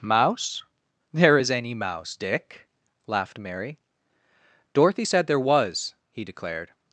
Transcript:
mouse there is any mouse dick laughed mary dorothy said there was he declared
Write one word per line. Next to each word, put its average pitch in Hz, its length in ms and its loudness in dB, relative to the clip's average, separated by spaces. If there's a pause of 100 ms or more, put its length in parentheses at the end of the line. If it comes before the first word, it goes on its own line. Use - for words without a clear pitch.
mouse 117 600 0 (500)
there 156 240 6
is 127 140 0
any 120 240 -4
mouse 92 420 -8
dick - 500 -6 (400)
laughed 101 320 -4
mary 101 400 -10 (920)
dorothy 185 320 4
said 180 240 0
there 139 140 2
was 131 540 0 (180)
he 113 100 -10
declared 87 480 -8 (220)